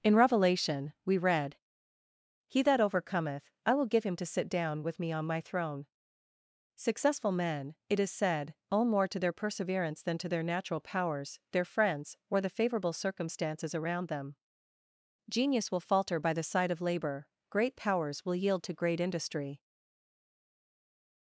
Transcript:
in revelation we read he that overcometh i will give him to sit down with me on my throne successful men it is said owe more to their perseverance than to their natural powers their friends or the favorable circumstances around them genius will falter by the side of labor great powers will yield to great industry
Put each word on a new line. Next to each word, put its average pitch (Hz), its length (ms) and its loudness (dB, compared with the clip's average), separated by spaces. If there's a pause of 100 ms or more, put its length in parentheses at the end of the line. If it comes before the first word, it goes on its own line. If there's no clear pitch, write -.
in 214 120 6
revelation 185 760 4 (120)
we 190 140 4
read 160 380 2 (880)
he 262 160 2
that 269 180 4
overcometh 170 680 -2 (160)
i 247 80 4
will 285 100 2
give 226 180 2
him 180 120 -2
to 175 100 -6
sit - 240 -4
down 160 320 -2
with 160 180 -4
me 170 120 -4
on 156 160 -4
my 165 120 -2
throne 156 460 -6 (920)
successful 233 560 0
men 156 440 -2 (120)
it 202 120 0
is 202 100 0
said 156 460 -2 (160)
owe 208 120 2
more 208 240 2
to 185 120 -6
their 175 140 0
perseverance 185 680 -2
than 170 160 -2
to 170 120 -6
their 165 120 0
natural 170 380 -2
powers 156 600 -4 (120)
their 180 140 2
friends 170 520 0 (140)
or 196 100 2
the 190 80 -2
favorable 220 440 0
circumstances 160 840 -4
around 170 320 -2
them 143 300 -6 (920)
genius 254 420 0
will 180 160 -4
falter 190 320 2
by 160 140 0
the 160 80 -2
side 180 300 0
of 165 100 -4
labor 160 480 -4 (220)
great 233 240 0
powers 170 500 -2
will 180 80 -2
yield 190 300 0
to 175 100 -8
great 170 260 0
industry 156 640 -4 (1700)